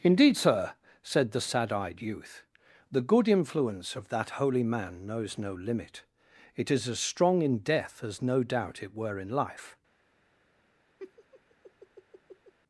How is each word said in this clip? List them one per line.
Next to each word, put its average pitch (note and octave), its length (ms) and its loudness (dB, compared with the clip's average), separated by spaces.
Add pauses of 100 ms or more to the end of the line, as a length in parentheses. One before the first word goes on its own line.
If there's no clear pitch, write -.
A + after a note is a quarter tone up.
Indeed, G#3 320 8
sir,' G#2 380 2 (300)
said C3 280 2
the B2 100 -2
sad A#2 300 -2
eyed F#2+ 300 -4
youth,' G#2+ 460 -10 (440)
the C3 140 0
good A3 220 4
influence C#3 680 0
of G#2+ 140 -12
that A2+ 220 -2
holy B2+ 320 2
man F#2+ 420 -4
knows A2 320 -6
no G2+ 160 -6
limit: F#2+ 520 -6 (500)
it - 160 -2
is B2 160 0
as A2+ 120 -4
strong F3+ 440 2
in C3 160 2
death - 440 -4
as G#2 160 -8
no B2+ 240 0
doubt A#2+ 380 -4
it G2 140 -12
were G#2+ 240 -6
in F#2+ 100 -10
life. - 480 -6 (3000)